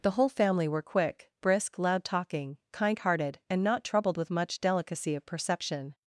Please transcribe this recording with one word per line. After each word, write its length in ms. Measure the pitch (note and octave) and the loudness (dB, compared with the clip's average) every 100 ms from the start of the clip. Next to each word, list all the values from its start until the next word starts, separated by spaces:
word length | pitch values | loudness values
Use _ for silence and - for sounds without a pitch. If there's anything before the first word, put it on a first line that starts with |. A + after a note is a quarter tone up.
The 80 | G3+ | 0
whole 180 | G3 C4 | 2 0
family 380 | - G3+ F3+ D#3+ | 4 2 2 0
were 140 | D#3 | -2
quick, 500 | - G3 E3 - - _ | 0 0 0 -4 -20 _
brisk, 360 | F#3+ G3 - - | 2 2 0 -2
loud 280 | F3+ F#3 | 0 0
talking, 520 | - F3+ F3+ D#3 C#3 C#3 _ | 0 -4 -2 -6 -6 -12 _
kind 240 | - G#3 G#3+ | -2 0 2
hearted, 440 | F#3+ E3+ C#3+ C3+ _ | 0 0 -2 -6 _
and 140 | F#3 | 0
not 180 | G3+ A#3+ | 0 0
troubled 340 | - G#3 G3+ E3 | 0 2 2 -2
with 140 | E3 | -2
much 300 | E3+ F3 - | -2 -2 0
delicacy 560 | F#3+ F#3 E3 E3+ D#3+ D3 | 0 0 -2 -6 -4 -4
of 100 | - | -6
perception. 720 | D#3+ - F3 - D3 C3+ - _ | -8 -4 -4 -4 -6 -8 -14 _